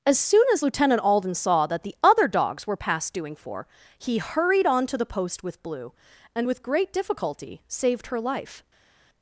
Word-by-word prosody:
As 280 -1 +4
soon 425 - +5
as 370 -9 +1
Lieutenant 275 -4 +2
Alden 200 -2 +2
saw 165 -3 +2
that 170 +1 -5
the 200 - -9
other 425 +3 +7
dogs - - -2
were 200 - -2
past 160 -1 -3
doing 155 -5 -8
for, - - -12 0.3
he 240 -4 -3
hurried 355 - +1
on 255 -3 +2
to 265 - -4
the 235 - -3
post 185 -3 -5
with 180 -2 -10
Blue, 130 -7 -10 0.4
and 235 +2 -1
with 255 0 -3
great 310 +11 -1
difficulty 390 +2 -6
saved 245 -3 -2
her 245 -2 -5
life. 260 +4 -6
245 Hz, 190 wpm, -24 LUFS, 185-295 Hz, 0.4 s, other